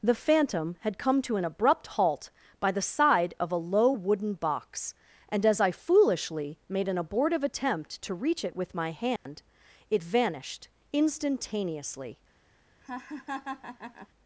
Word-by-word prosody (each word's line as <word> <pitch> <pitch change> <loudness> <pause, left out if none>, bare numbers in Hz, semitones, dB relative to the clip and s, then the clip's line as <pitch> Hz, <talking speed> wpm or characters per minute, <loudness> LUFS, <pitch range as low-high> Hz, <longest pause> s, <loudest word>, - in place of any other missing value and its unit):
The 240 +3 +4
phantom 225 - +2
had 215 -3 -4
come 265 0 +3
to 245 -4 -2
an 190 - -1
abrupt 220 - +2
halt - - 0 0.3
by 195 -1 +2
the 200 0 -2
side 190 - +4
of 175 0 -3
a 175 - +1
low 205 +9 +4
wooden 210 -3 0
box, 185 - -4 0.4
and 210 -1 -1
as 215 -2 +5
I 190 - +4
foolishly 170 - +3
made 195 0 -2
an 185 -2 -1
abortive 270 - 0
attempt 270 - -2
to 195 - -5
reach 290 - -1
it 185 - -6
with 185 0 -6
my 165 -2 -2
hand, 165 - -5 0.5
it 215 -5 +1
vanished 240 +9 -1 0.2
instantaneously. 240 - -2
205 Hz, 140 wpm, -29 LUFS, 175-265 Hz, 0.5 s, as